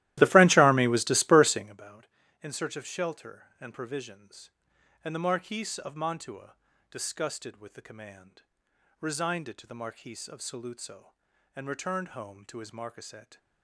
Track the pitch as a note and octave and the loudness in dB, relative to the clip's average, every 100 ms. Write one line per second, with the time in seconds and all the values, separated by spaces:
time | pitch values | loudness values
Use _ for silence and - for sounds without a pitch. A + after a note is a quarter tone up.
0 | _ - D3 F#3+ F3+ E3+ C#3 C3 B2 A#2 | _ 4 8 10 10 10 8 6 4 2
1 | - C3+ - D#3+ C#3+ A2+ G#2 G2 G2+ G#2 | 2 0 8 8 8 2 -8 -20 -20 -20
2 | - _ _ _ D#3 C3 D#3 D3 - - | -20 _ _ _ -14 -10 -8 -10 -12 -6
3 | E3+ D#3 A#2 G2+ - _ B2+ - A#2+ C#3 | -6 -8 -18 -20 -20 _ -16 -12 -10 -10
4 | A#2 G2+ G2+ - - _ _ _ _ _ | -12 -20 -20 -20 -20 _ _ _ _ _
5 | E3 D#3+ F3+ F3+ - G#3+ G#3 - - D3 | -10 -4 -2 -2 -4 -10 -8 -10 -12 -8
6 | D#3+ E3 - G2 G2+ _ _ _ _ - | -6 -6 -12 -16 -20 _ _ _ _ -12
7 | - - D#3 - A#2+ G2 G#2 - - A2 | -10 -6 -8 -8 -14 -16 -20 -20 -20 -18
8 | G#2+ F#2+ F#2+ - _ _ _ _ _ _ | -18 -20 -20 -20 _ _ _ _ _ _
9 | D#3 D3 E3+ F3 C3+ G2+ - A#2 A2+ - | -8 -4 -4 -4 -8 -16 -16 -12 -12 -12
10 | B2+ A2 - B2+ - B2+ A#2+ A#2+ - G2+ | -16 -14 -16 -14 -12 -10 -12 -12 -16 -18
11 | - _ _ _ _ - C3+ C#3 F#3 F#3 | -20 _ _ _ _ -14 -10 -8 -6 -6
12 | F3+ C3 G2+ G2 G2 A#2 G#2+ A2+ A#2 - | -8 -12 -14 -16 -16 -14 -14 -12 -12 -12
13 | - A2 G#2+ - _ _ | -18 -20 -20 -20 _ _